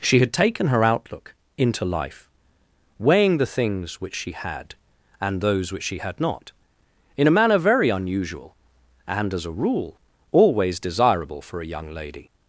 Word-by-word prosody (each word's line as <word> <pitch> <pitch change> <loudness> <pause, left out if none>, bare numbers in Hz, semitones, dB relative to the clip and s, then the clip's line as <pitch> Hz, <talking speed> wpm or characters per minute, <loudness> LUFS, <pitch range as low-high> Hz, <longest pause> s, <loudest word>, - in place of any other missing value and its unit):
She 130 - +5
had 125 -2 +3
taken 195 -1 +2
her 115 -4 +3
outlook 115 +1 -1 0.2
into 120 -7 0
life, 90 -3 -6 0.7
weighing 175 - +5
the 135 - +2
things 100 -10 -4
which - - -8
she - - -6
had - - -10 0.5
and 100 -1 -3
those 95 -3 0
which 95 - -8
she - - -4
had - - -9
not, - - -4 0.7
in 145 +2 +5
a - - +6
manner 215 +2 +6
very 210 - +4
unusual, 95 -3 -5 0.5
and, 100 0 -3
as 85 -2 -5
a 85 - -7
rule, - - -3 0.3
always 90 -1 +4
desirable 90 -2 +1
for 85 - -10
a 80 - -9
young 80 -1 -10
lady. 75 -2 -13
100 Hz, 165 wpm, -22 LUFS, 90-135 Hz, 0.7 s, a